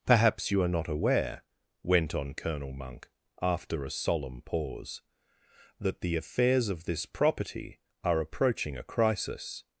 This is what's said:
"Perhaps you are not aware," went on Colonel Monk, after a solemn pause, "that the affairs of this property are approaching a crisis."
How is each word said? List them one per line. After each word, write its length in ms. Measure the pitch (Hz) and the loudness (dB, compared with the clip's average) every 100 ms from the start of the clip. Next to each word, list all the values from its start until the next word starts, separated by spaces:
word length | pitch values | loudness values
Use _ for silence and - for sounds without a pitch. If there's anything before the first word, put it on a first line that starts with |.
"Perhaps 460 | - 117 113 - - | 6 6 6 2 0
you 100 | 98 | 2
are 60 | 87 | 4
not 200 | 87 78 | 2 0
aware," 560 | 76 107 127 62 57 _ _ _ _ | 0 2 2 0 -6 _ _ _ _
went 320 | - 90 80 | 4 4 4
on 180 | 78 69 | -2 -4
Colonel 380 | 69 85 73 69 | -4 -4 -4 -4
Monk, 380 | 67 65 62 - _ _ - | -8 -10 -12 -18 _ _ -4
after 420 | 90 87 - 78 | 0 0 -2 -4
a 80 | 69 | -4
solemn 500 | - - 82 67 62 | -2 0 0 -2 -8
pause, 600 | - 85 71 58 - - _ _ _ _ _ _ - _ | -4 -2 -2 -6 -10 -14 _ _ _ _ _ _ -20 _
"that 220 | 95 - | -2 0
the 140 | 87 | 0
affairs 540 | 82 - - 123 131 110 | 0 -2 2 4 4 2
of 160 | 87 | -2
this 200 | 85 82 | -2 -4
property 760 | - - 147 - 101 - - - _ _ | -4 2 0 2 -6 -6 -12 -16 _ _
are 160 | 90 82 | 0 0
approaching 580 | 78 - 131 117 76 67 | 0 0 0 0 -4 -6
a 60 | |
crisis." 800 | - - 110 107 - - - - _ _ | -6 0 2 2 -4 -6 -10 -12 _ _